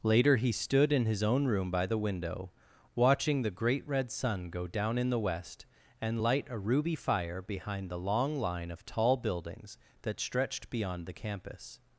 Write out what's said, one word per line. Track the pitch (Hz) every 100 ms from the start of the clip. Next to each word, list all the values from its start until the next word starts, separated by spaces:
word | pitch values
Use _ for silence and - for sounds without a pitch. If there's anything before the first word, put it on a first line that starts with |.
Later | 110 110 131 127
he | 123
stood | - - 135 143
in | 143
his | 113 104
own | 104 131
room | 139 101 92
by | 90
the | 92 110
window, | 104 92 85 87 92 _ - - _
watching | - 123 139 - 143
the | 113
great | 90 113 135 143
red | 135 127
sun | - 123 98 87
go | 87 90
down | 104 107 120
in | 127
the | 120
west | 104 85 - - - _ _ _
and | 110 117
light | 113 139 -
a | 117
ruby | 98 135 156 160
fire | - 104 85 90
behind | 92 95 110 98 95
the | 87
long | 95 107 143 151
line | 98 87 85
of | 85 -
tall | - 113 131
buildings | 117 87 85 90 - - - _
that | 110 104
stretched | - 127 131 - -
beyond | 117 98 90 87
the |
campus. | - 110 101 101 - - - _